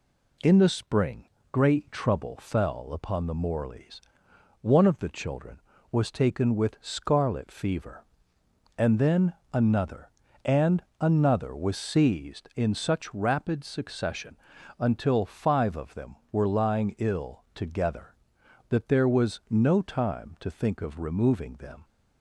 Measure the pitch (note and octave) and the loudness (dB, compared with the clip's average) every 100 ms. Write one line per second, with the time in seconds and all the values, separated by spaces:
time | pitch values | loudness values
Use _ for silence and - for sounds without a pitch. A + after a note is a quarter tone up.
0 | _ _ _ _ D3+ F#3+ F#3 - - G#2+ | _ _ _ _ 6 8 6 2 -2 0
1 | D#2+ A1+ - _ _ B2+ C#3 D3 - - | 0 -6 -20 _ _ 2 4 2 -2 -4
2 | - F#2+ - - - A2+ F#2 A#1+ B1+ D#2+ | 0 0 -2 -12 -4 0 0 -4 -10 -10
3 | - F#2 E2 D#2+ F2 D#2+ C2+ A#1+ - - | -6 -4 -2 -2 -4 -4 -8 -14 -20 -20
4 | _ _ _ _ _ _ A2 D3 G3 D3 | _ _ _ _ _ _ 2 6 6 2
5 | F2+ - - C2 B1 C2 _ _ _ A#2+ | -6 -8 -10 -10 -14 -20 _ _ _ -2
6 | A2+ - B2+ - A#2+ G#2+ G#2+ - - - | -2 0 0 2 0 2 -2 -4 -14 -12
7 | - D3 C#3 D#2+ - - G2+ F2+ - - | 0 0 2 -4 -10 -6 -4 -4 -6 -20
8 | _ _ _ _ _ _ _ - A#2 A2 | _ _ _ _ _ _ _ 0 2 4
9 | C#3+ F3 F#3 - _ B2+ A2 G#2+ F2+ - | 2 2 0 -2 _ 0 2 2 0 -8
10 | - _ _ _ - C#3 D#3+ F3+ _ _ | -20 _ _ _ 0 2 4 0 _ _
11 | D#3+ D#3+ D3 A2 C2+ C2+ F#2 G2 - D#3 | 2 4 4 2 -2 -4 -4 -4 -2 2
12 | D3 E2+ C#2 - - - A#2 G2+ - D#3+ | 2 2 -8 -16 -14 -4 -2 -2 -2 -4
13 | - G2+ G#2+ C#3+ - D#3 - - C3 - | -4 -4 -2 -2 -4 -8 -8 -10 -10 -6
14 | F2 D2+ - - _ - - - B2 A2+ | -6 -6 -14 -20 _ -20 -20 -4 -2 0
15 | C#3+ B2 G2 - D#3 D3 A2 D#2+ C2 - | 0 0 -2 -4 0 2 0 -4 -12 -14
16 | C2 - _ G#2 G2+ G#2 A2 G#2+ G#2+ - | -16 -18 _ -2 0 2 0 0 -2 -2
17 | A2+ F#2+ C2 - _ - E2+ F2+ F2 - | -4 -2 -6 -14 _ -10 -8 -2 -4 -4
18 | - _ _ _ _ _ _ A#2 - C3+ | -18 _ _ _ _ _ _ -2 2 2
19 | C3 B2 A#2+ - _ A2 B2 F#3+ - - | 4 2 0 -4 _ 2 4 2 0 -4
20 | A#2 B1+ A1 D#2+ F#2+ - A2+ F#2 D#2+ D2+ | -4 -6 -12 -10 -10 -4 -4 -4 -8 -6
21 | D#2+ F2+ B2 G#2+ D#2 C#2 - C#2+ _ _ | -4 0 2 0 -4 -12 -16 -18 _ _
22 | _ _ | _ _